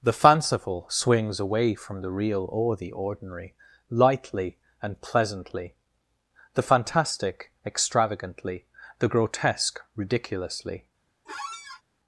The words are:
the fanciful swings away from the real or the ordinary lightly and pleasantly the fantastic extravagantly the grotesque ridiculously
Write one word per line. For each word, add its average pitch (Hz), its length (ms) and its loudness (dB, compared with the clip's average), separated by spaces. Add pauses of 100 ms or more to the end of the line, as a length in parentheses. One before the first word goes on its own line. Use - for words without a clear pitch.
the 117 100 4
fanciful 135 720 4
swings 110 540 2
away 107 340 0
from 95 280 -12
the 92 80 -6
real 98 420 -2
or 113 240 0
the - 160 -10
ordinary 92 640 -8 (340)
lightly 117 680 2 (220)
and 101 220 -8
pleasantly 98 720 -4 (800)
the - 80 0
fantastic 123 920 0 (140)
extravagantly 98 1000 -2 (320)
the 120 100 2
grotesque - 720 0 (160)
ridiculously 92 920 -6 (1200)